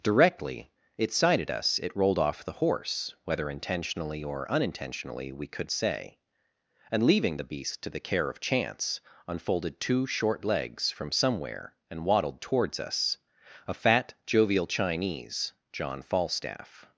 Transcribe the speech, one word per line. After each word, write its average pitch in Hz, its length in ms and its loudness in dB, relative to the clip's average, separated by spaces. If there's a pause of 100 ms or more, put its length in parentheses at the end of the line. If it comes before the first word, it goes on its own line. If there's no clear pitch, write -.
Directly 117 640 4 (280)
it 110 160 0
sighted 156 360 4
us - 300 -2
it - 160 -4
rolled 95 240 4
off 76 260 0
the - 160 -6
horse, - 640 -2
whether 78 260 -2
intentionally 76 760 -4
or 71 280 -6
unintentionally 67 800 -4
we 71 160 -8
could - 240 -8
say, 50 480 -2 (720)
and 110 120 2
leaving 127 340 4
the 71 80 -6
beast - 380 -8
to - 60 -6
the 78 100 -6
care 85 300 0
of 64 120 -8
chance, - 600 -2 (260)
unfolded 85 540 -2
two 127 260 0
short - 380 0
legs 69 460 -2
from 73 200 -8
somewhere 65 640 -2 (160)
and 82 140 -6
waddled 85 360 2
towards 117 380 0
us, - 380 -4 (500)
a 95 80 -4
fat, 117 400 4 (120)
jovial 101 400 4
Chinese 85 840 -2 (200)
John 69 300 -6
Falstaff. - 840 -4 (120)